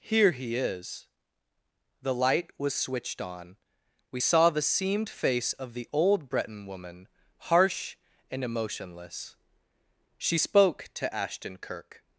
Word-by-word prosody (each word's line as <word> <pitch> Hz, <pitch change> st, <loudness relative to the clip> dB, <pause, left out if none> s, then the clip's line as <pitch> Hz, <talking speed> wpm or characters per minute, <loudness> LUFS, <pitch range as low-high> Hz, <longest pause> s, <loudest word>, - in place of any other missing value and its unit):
"Here 220 Hz, -3 st, +5 dB
he 125 Hz, -5 st, -5 dB
is." 90 Hz, -8 st, -4 dB, 0.9 s
The 135 Hz, -, -1 dB
light 130 Hz, +7 st, +2 dB
was 140 Hz, -1 st, -1 dB
switched 130 Hz, -2 st, -3 dB
on; 90 Hz, 0 st, -10 dB, 0.6 s
we 125 Hz, -, -5 dB
saw 165 Hz, +6 st, +6 dB
the 150 Hz, -2 st, -2 dB
seamed 195 Hz, +7 st, +1 dB
face 125 Hz, -1 st, 0 dB
of 130 Hz, -3 st, -10 dB
the 120 Hz, -1 st, -7 dB
old 160 Hz, -2 st, +2 dB
Breton 105 Hz, -2 st, -4 dB
woman, 90 Hz, -1 st, -12 dB, 0.3 s
harsh 170 Hz, -5 st, +2 dB, 0.4 s
and 130 Hz, 0 st, -4 dB
emotionless. 95 Hz, -7 st, -6 dB, 0.8 s
She 165 Hz, -, +1 dB
spoke 190 Hz, +1 st, +4 dB
to -, -, -3 dB
Ashton 95 Hz, -, -5 dB
Kirk. -, -, -12 dB
130 Hz, 130 wpm, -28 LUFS, 105-170 Hz, 0.9 s, saw